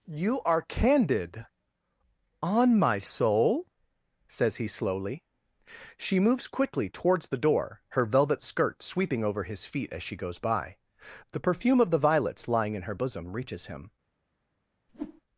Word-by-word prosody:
"You 195 - -2
are 165 -1 +3
candid, 140 - +1 1.0
on 230 +4 +4
my 120 - +3
soul," 110 - +1 0.6
says - - 0
he 115 - -3
slowly. 100 - -1 0.7
She 190 - +1
moves 235 +6 +3
quickly 265 - -2
towards 180 - +1
the 135 - -4
door, 155 +4 0
her 125 -3 +1
velvet 135 +6 +3
skirt - - -1
sweeping 160 -11 -1
over 105 -1 -2
his 95 +1 -5
feet - - -6
as - - -8
she - - -4
goes 90 0 -8
by 115 -3 -3 0.6
the - - -7
perfume 240 +9 +3
of 235 -7 +4
the 165 -3 +2
violets 150 -1 +2
lying 110 -3 0
in 100 -1 -8
her 105 - -5
bosom 95 -5 -6
reaches 125 +3 -5
him. - - -14
135 Hz, 145 wpm, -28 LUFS, -, 1.0 s, on